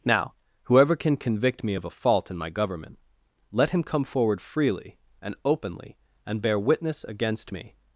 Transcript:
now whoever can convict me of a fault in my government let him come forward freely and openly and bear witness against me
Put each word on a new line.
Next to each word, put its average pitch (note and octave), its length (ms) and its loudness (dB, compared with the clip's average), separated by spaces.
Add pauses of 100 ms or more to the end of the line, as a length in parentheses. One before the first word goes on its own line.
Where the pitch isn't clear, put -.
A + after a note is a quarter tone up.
now A2 300 0 (300)
whoever C#3+ 320 6
can D3+ 220 0
convict A#2+ 460 -2
me G#2 120 -2
of F#2+ 100 -6
a F2+ 60 -6
fault G#2+ 400 2
in F#2 80 -8
my E2 120 -4
government F#2 480 -6 (540)
let B2+ 180 2
him F3 140 0
come D3 200 -2
forward A2 360 0
freely A#2+ 580 -2 (240)
and G2+ 220 -8
openly C3 520 -4 (300)
and G#2+ 140 -4
bear G#2+ 200 0
witness D#3 440 0
against A2 480 -4
me F#2 260 -12 (200)